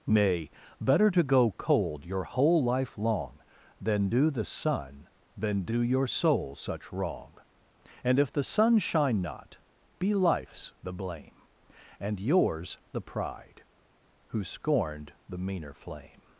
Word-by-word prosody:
"Nay, 95 -7 +3 0.3
better 210 +11 +5
to 175 -2 +4
go 130 -5 +5
cold 75 -5 0
your 95 +1 -3
whole 145 - +3
life 125 0 -1
long 110 -3 -2 0.4
Than 100 -1 +1
do 130 +9 +3
the 115 -7 -2
sun, 70 +1 -4 0.3
than 100 -2 -1
do 115 +6 -1
your 130 +3 +2
soul 70 - +1
such - - -8
wrong: 95 -3 -6 0.7
And 125 +1 +4
if 145 -2 +3
the 145 -2 -1
sun 220 +1 +4
shine 145 - +2
not, 80 -7 -8 0.4
be 200 +3 +1
life's 185 -4 0
the 90 - -7
blame 90 -4 -9 0.5
And 100 0 -4
yours 100 - +1
the - - -3
pride, - - -8 0.6
who 105 -3 -3
scorned 80 - -2
the 90 - -8
meaner 90 -6 -5
flame." - - -13
110 Hz, 140 wpm, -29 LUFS, 90-135 Hz, 0.7 s, better